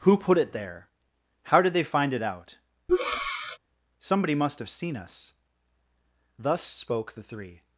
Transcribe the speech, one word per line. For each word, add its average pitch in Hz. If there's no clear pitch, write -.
"Who 196
put 180
it 143
there?" 90
"How 160
did 180
they 175
find 143
it 113
out?" 92
"Somebody 185
must 147
have 110
seen 170
us!" -
Thus 143
spoke -
the 110
three. 95